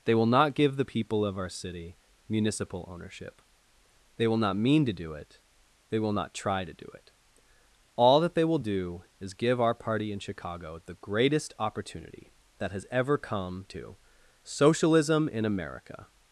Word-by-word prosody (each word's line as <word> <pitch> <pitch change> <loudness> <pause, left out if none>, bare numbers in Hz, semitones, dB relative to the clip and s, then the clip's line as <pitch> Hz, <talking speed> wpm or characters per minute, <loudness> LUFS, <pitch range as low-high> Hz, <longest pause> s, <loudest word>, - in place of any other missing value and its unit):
They 115 - +4
will 115 0 +4
not 130 +3 +5
give 145 -2 +3
the 135 - 0
people 110 -3 -2
of 100 -1 -4
our 95 -2 -6
city 90 -2 -11 0.3
municipal 105 -5 -3
ownership, 85 -1 -15 0.8
they 115 - +1
will 115 0 +2
not 105 -4 +1
mean 145 +8 +4
to 115 - -1
do 85 -3 -11
it, 75 - -17 0.5
they 110 - -1
will 110 -1 -1
not 100 -4 -4
try 95 -2 -2
to 80 - -14
do - - -19
it; - - -23 0.9
all 125 +5 +8
that 175 0 -1
they 165 -1 +3
will 160 0 +2
do 95 - -5 0.2
is 95 0 -11
give 120 +4 0
our 115 0 +3
party 110 -3 -4
in 100 - -8
Chicago 85 -4 -11
the 90 -2 -15
greatest 135 +9 0
opportunity 110 0 -8 0.3
that 95 -2 -5
has 100 -1 -9
ever 130 +3 +1
come 95 -4 -7
to - - -14 0.5
Socialism 155 0 +4
in 110 -4 -4
America! 85 - -6
110 Hz, 175 wpm, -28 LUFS, 95-130 Hz, 0.9 s, all